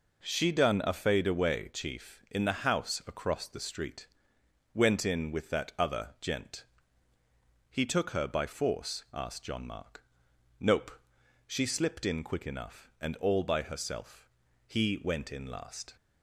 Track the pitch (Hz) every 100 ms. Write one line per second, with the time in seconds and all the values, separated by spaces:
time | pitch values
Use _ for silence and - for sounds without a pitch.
0 | _ _ - - 170 151 127 101 - -
1 | 107 101 92 87 87 64 50 - 78 62
2 | - - _ 101 101 92 139 98 - -
3 | - - 92 80 - - - - 76 -
4 | - _ _ _ _ _ _ 110 113 101
5 | 101 85 78 78 - 80 - - 85 62
6 | 55 - - 73 - - - _ _ _
7 | _ _ _ _ _ _ _ - 127 175
8 | 165 90 69 78 73 - 139 - - -
9 | - - 62 - - 64 62 55 - -
10 | _ _ _ _ _ _ 104 92 - -
11 | _ _ _ _ _ - 127 - 160 -
12 | 98 82 80 87 - 65 57 - - _
13 | 80 - 101 98 85 78 73 76 - 62
14 | - - _ _ _ _ _ 113 110 98
15 | 90 80 - 69 65 52 - - - -
16 | _ _